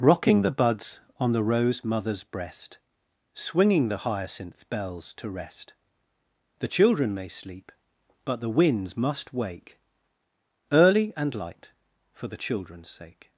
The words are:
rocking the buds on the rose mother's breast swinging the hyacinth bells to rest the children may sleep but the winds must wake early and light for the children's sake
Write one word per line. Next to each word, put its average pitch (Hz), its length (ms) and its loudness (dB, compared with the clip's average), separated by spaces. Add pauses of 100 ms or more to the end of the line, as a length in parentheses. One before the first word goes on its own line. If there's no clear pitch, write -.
rocking 175 400 6
the 196 80 2
buds 117 500 -2 (200)
on 123 120 0
the 113 120 2
rose 120 400 0
mother's 110 400 -4
breast - 560 -12 (560)
swinging 180 520 2
the 104 100 -2
hyacinth 98 680 -6
bells 92 500 -8
to 113 120 -8
rest 90 460 -12 (840)
the - 100 -6
children 170 460 2
may 95 160 -6
sleep 95 420 -14 (540)
but 123 160 -4
the 117 80 -4
winds 113 480 2
must 135 380 -4
wake 98 440 -8 (960)
early 196 460 6
and 147 160 -2
light 87 380 -10 (400)
for - 160 -10
the 101 80 -10
children's 90 520 -6
sake - 380 -20 (100)